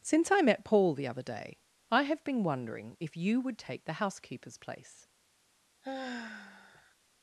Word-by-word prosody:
Since 325 Hz, +4 st, +3 dB
I 395 Hz, 0 st, +8 dB
met 215 Hz, -, +5 dB
Paul 195 Hz, -7 st, +5 dB
the 140 Hz, -1 st, -4 dB
other 125 Hz, +1 st, -7 dB
day, -, -, -10 dB, 0.3 s
I 240 Hz, +4 st, +7 dB
have 315 Hz, +2 st, -2 dB
been 275 Hz, -7 st, -1 dB
wondering 125 Hz, -, -4 dB
if 165 Hz, -2 st, -8 dB
you 200 Hz, +9 st, +1 dB
would 260 Hz, -3 st, -5 dB
take -, -, -10 dB
the 160 Hz, +4 st, -7 dB
housekeeper's 200 Hz, -2 st, -6 dB
place. -, -, -15 dB
205 Hz, 150 wpm, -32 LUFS, 160-265 Hz, 0.3 s, I